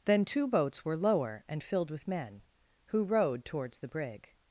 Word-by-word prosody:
Then 205 0 +6
two 285 +8 +2
boats 155 - +2
were 160 0 -1
lower 160 - +2
and 155 -1 -5
filled 175 -5 -1
with 155 +1 -9
men, 135 - -5 0.5
who 215 0 +2
rowed 195 - +2
towards 135 -7 -5
the - - -9
brig. 145 -10 -7
160 Hz, 185 wpm, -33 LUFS, 135-205 Hz, 0.5 s, Then